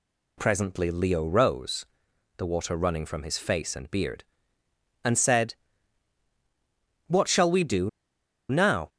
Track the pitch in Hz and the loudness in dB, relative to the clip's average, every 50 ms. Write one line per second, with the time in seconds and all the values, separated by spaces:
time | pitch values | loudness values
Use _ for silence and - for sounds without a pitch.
0 | _ _ _ _ _ _ _ - - 113 104 95 101 95 - - 87 85 85 87 | _ _ _ _ _ _ _ -2 0 0 2 2 -2 -4 -2 -2 -2 -2 0 0
1 | 92 92 90 80 80 80 85 110 131 104 69 64 65 - - - - _ _ _ | 0 2 2 0 0 2 2 4 2 2 0 -4 -8 -8 -10 -10 -10 _ _ _
2 | _ _ _ _ _ _ _ - 92 85 87 85 - - 87 82 87 87 82 80 | _ _ _ _ _ _ _ -8 -4 -2 -2 -2 -2 -2 -2 0 0 0 0 -2
3 | 80 - - 78 73 78 - - - - 98 82 73 - - 69 65 - - 101 | -4 -6 -8 -8 -6 -6 -8 -6 -2 -2 -2 -2 -2 -6 -10 -10 -10 -4 -2 -2
4 | 85 67 55 - - _ _ _ _ _ _ _ _ _ _ _ _ _ _ _ | -2 -2 -4 -10 -16 _ _ _ _ _ _ _ _ _ _ _ _ _ _ _
5 | - 123 117 - - - 123 117 113 113 - _ _ _ _ _ _ _ _ _ | -2 0 2 2 2 4 4 2 2 -2 -6 _ _ _ _ _ _ _ _ _
6 | _ _ _ _ _ _ _ _ _ _ _ _ _ _ _ _ _ _ _ _ | _ _ _ _ _ _ _ _ _ _ _ _ _ _ _ _ _ _ _ _
7 | _ _ 165 190 185 - - - 180 170 175 190 175 135 104 90 90 104 _ _ | _ _ 2 2 2 2 4 4 4 4 4 2 2 2 0 0 0 -2 _ _
8 | _ _ _ _ _ _ _ _ _ - 127 160 196 208 135 87 76 - _ | _ _ _ _ _ _ _ _ _ -2 2 2 4 2 2 0 -4 -6 _